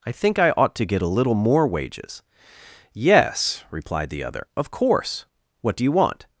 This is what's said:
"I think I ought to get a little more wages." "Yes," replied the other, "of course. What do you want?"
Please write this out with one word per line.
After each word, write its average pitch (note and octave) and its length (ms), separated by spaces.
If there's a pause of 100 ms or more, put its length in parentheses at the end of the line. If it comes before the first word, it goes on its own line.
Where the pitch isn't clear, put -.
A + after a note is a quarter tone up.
"I A#2 60
think G#3 280
I E3+ 120
ought - 240
to A#2 100
get F#2 180
a F2 120
little A#2+ 200
more B2+ 320
wages." C#2+ 560 (680)
"Yes," B2 760
replied D#2 400
the C#2+ 140
other, - 240 (100)
"of - 140
course. - 540 (360)
What A2 160
do A#2+ 60
you C3+ 80
want?" E3+ 340 (160)